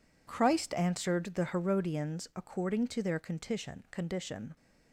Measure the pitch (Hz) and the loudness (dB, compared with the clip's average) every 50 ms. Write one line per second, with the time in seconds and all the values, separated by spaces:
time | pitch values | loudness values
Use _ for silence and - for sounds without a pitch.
0 | _ _ _ _ _ - - - 233 254 311 320 - - - - 175 180 180 - | _ _ _ _ _ -12 2 6 6 6 6 4 2 -2 0 2 2 2 2 0
1 | - 185 175 175 170 196 180 - 170 - - 180 170 190 196 196 180 180 156 151 | 0 2 2 2 0 -2 0 0 0 0 0 0 2 2 2 2 2 0 0 0
2 | 151 151 160 170 - - _ 190 - - - 190 180 185 208 220 240 240 - 233 | -2 -2 -4 -6 -8 -8 _ -14 -14 -6 -4 -2 0 0 2 0 0 0 0 -2
3 | 202 190 165 160 - - 170 156 - - 233 202 - - - - - _ - - | 0 0 -2 -2 -2 -4 -6 -6 -2 -4 -4 -4 -4 -8 -12 -12 -14 _ -6 -6
4 | 175 165 190 185 - - - 98 107 135 160 _ _ _ _ _ _ _ | -4 -2 -4 -4 -4 -6 -8 -8 -8 -10 -12 _ _ _ _ _ _ _